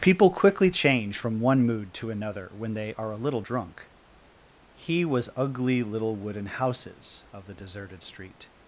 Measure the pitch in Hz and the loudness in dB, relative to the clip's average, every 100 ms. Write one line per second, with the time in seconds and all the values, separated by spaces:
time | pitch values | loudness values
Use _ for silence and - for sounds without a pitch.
0 | 185 185 190 - 151 - 190 - 143 131 | 6 8 6 8 4 6 2 4 4 4
1 | 104 101 117 110 120 135 120 110 101 - | 0 -4 -4 0 4 4 4 0 -6 -8
2 | 113 107 107 98 90 98 110 107 107 110 | -6 -4 -6 -6 -12 -8 -6 -4 -6 -6
3 | 110 107 135 123 98 123 85 - - - | -6 -4 -2 -2 -4 -6 -6 -14 -20 -20
4 | - - - - - _ - - - 170 | -20 -20 -20 -20 -20 _ -20 -14 -2 0
5 | 170 127 113 - 139 127 127 127 107 110 | 2 0 -2 -4 -4 0 0 2 0 -2
6 | 110 107 104 104 101 - 131 123 - - | -2 -2 -6 -6 -8 -2 -2 -2 -10 -16
7 | - - - 101 95 98 95 101 98 92 | -16 -16 -16 -18 -16 -16 -14 -12 -14 -14
8 | - - 95 - - _ | -16 -16 -18 -18 -20 _